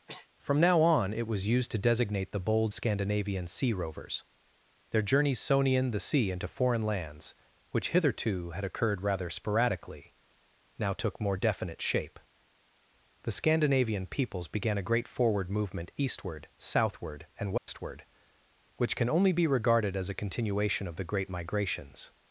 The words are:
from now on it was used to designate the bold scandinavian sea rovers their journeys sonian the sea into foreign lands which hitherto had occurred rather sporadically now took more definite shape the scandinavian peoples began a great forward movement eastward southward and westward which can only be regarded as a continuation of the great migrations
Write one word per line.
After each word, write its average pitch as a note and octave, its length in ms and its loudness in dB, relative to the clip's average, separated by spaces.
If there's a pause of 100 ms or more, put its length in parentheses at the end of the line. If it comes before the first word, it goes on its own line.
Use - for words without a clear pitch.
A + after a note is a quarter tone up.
(400)
from D3 180 2
now E3+ 220 6
on C3 320 4
it A2+ 140 -2
was G#2 200 0
used B2 240 2
to G#2+ 80 0
designate G#2 520 2
the G2+ 80 -2
bold A2 340 2
scandinavian G2+ 760 0
sea B2 240 0
rovers E2 500 -4 (680)
their A2 120 2
journeys C3+ 380 2
sonian C3 500 2
the G#2+ 80 -2
sea A2 320 2
into F2+ 160 -2
foreign A#2+ 360 0
lands E2 520 -4 (380)
which - 180 -2
hitherto G#2 600 0
had F2+ 120 -6
occurred G2 400 -2
rather F#2+ 280 0
sporadically G#2 840 -2 (640)
now G2+ 140 -2
took - 280 -4
more G2 160 0
definite F#2+ 460 -2
shape - 380 -4 (1040)
the A#2 80 -2
scandinavian C3+ 760 2
peoples F#2 420 -4
began G#2 300 -2
a G2 60 -2
great A2+ 240 0
forward G2+ 420 0
movement G2 480 -2
eastward F2 520 -4 (100)
southward E2+ 680 -2 (140)
and G2+ 120 -2
westward - 540 -6 (720)
which A#2+ 180 0
can A#2 140 0
only F#3 240 4
be E3 140 2
regarded A#2 500 2
as F#2+ 140 -2
a - 100 -6
continuation G#2 680 -2
of E2+ 100 -6
the G2 80 -4
great G2 260 -4
migrations F2 800 -4 (200)